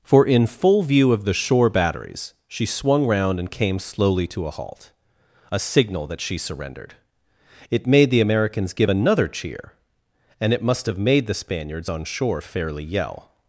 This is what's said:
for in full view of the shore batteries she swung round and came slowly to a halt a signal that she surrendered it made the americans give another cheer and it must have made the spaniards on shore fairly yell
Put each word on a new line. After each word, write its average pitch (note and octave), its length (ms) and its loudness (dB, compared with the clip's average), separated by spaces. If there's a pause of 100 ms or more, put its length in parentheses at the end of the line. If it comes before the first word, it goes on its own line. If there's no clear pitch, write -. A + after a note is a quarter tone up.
for C3+ 220 6
in A#2+ 220 4
full G3 360 2
view C#3 280 4
of G#2 140 0
the G2 80 0
shore A#2+ 360 2
batteries E2+ 640 -2 (140)
she - 180 -6
swung C#3 400 0
round G2 340 0
and F2+ 100 -6
came F#2+ 300 -2
slowly F#2 480 0
to F2+ 180 -8
a D2+ 60 -6
halt - 400 -14 (580)
a A#2+ 80 -2
signal G2+ 480 0
that D#2+ 140 -10
she - 180 -6
surrendered C#2+ 560 -10 (760)
it A#2 160 0
made C#3 240 6
the A#2+ 100 4
americans G#2+ 520 0
give G2+ 180 2
another G#2 400 2
cheer - 460 -12 (680)
and A2 140 2
it - 80 -2
must B2 240 0
have F#2+ 120 -4
made B2 280 2
the G#2 80 -4
spaniards D#2+ 560 -6
on D#2+ 160 -6
shore G2+ 360 -4
fairly D2+ 440 -6
yell D#2 460 -6 (180)